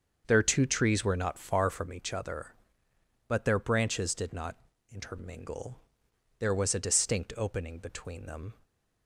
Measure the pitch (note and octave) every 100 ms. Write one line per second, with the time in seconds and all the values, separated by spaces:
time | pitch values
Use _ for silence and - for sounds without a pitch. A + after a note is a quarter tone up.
0 | _ _ - A2+ - - C3 - A2+ G#2
1 | G#2 F2+ F2+ - - G2 F#2+ - F2 F2+
2 | - F#2+ F2 D#2+ - - _ _ _ _
3 | _ _ _ A2+ - G#2 - A2+ A2+ -
4 | F2+ - F2+ - E2 - _ _ _ G2
5 | - F2+ F2+ E2 F#2 - - B2+ _ _
6 | _ _ _ _ G#2+ G2 G2 G2 F#2 -
7 | - G#2 - - G#2+ G2 E2 E2 E2+ -
8 | - F2 G2 D#2+ F#2 - _ _ _ _